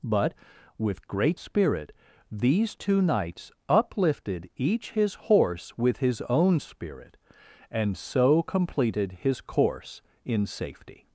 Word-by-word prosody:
But, 110 -5 +1 0.4
with 100 -4 -3
great 145 - 0
spirit, 170 - 0 0.4
these 140 - +1
two 195 -1 +1
knights 105 - -1 0.2
uplifted 145 - +1
each 195 - -1
his 210 -2 +1
horse 90 - +2
with 125 +1 +2
his 125 -4 0
own 170 +5 +4
spirit, - - -13 0.5
and 105 -4 -1
so 140 +5 +3
completed 120 - -1
his 135 +3 0
course - - -2 0.2
in 110 -4 0
safety. - - -10
130 Hz, 120 wpm, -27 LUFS, -, 0.5 s, own